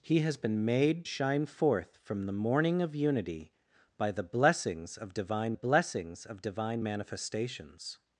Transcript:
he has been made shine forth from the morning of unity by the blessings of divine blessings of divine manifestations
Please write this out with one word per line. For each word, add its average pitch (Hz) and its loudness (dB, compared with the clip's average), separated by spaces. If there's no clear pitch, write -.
he 165 4
has 156 2
been 107 0
made 147 2
shine 143 0
forth 117 0
from 101 -4
the 98 -4
morning 139 2
of 165 -2
unity 101 0
by 104 0
the 101 -4
blessings 101 0
of 98 -12
divine 107 -2
blessings 110 0
of 104 -14
divine 110 -4
manifestations 104 -6